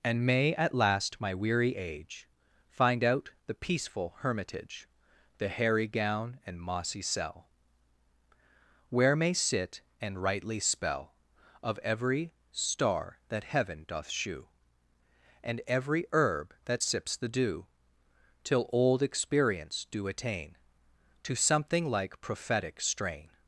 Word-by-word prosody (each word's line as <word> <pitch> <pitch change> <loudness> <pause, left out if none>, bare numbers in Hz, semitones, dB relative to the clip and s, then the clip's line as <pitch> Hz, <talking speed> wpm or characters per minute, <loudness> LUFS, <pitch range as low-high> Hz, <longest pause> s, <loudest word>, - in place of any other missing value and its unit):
And 120 0 +2
may 130 +5 +5
at 160 -1 +2
last 100 -5 +3
my 100 -3 -2
weary 120 +6 +2
age 80 -4 -9 0.4
Find 125 -1 +3
out 125 +3 +3 0.2
the - - -4
peaceful 135 - -3
hermitage, - - -5 0.5
The 100 - -2
hairy 110 0 +2
gown 110 +3 -2
and 90 -3 -10
mossy 90 +2 -4
cell, - - -3 1.4
Where 130 +3 +6
may 165 +3 +3
sit 90 - +1 0.2
and 95 -3 -6
rightly 100 +3 -1
spell - - 0 0.5
Of - - -3
every 130 +9 0 0.2
star - - 0
that - - -3
heaven 75 +1 -1
doth - - -7
shew, - - -4 1.0
And 115 0 -4
every 145 +7 +1
herb 150 - +3
that - - 0
sips - - +1
the 120 - -4
dew, 130 +2 -1 0.8
Till 120 - +2
old 130 +2 +5
experience 140 - +1
do 105 -2 -4
attain 95 - -5 0.7
To 130 - -3
something 150 +3 +4
like 95 -4 -2
prophetic - - -3
strain. 75 +3 -2
115 Hz, 125 wpm, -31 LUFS, 100-130 Hz, 1.4 s, Where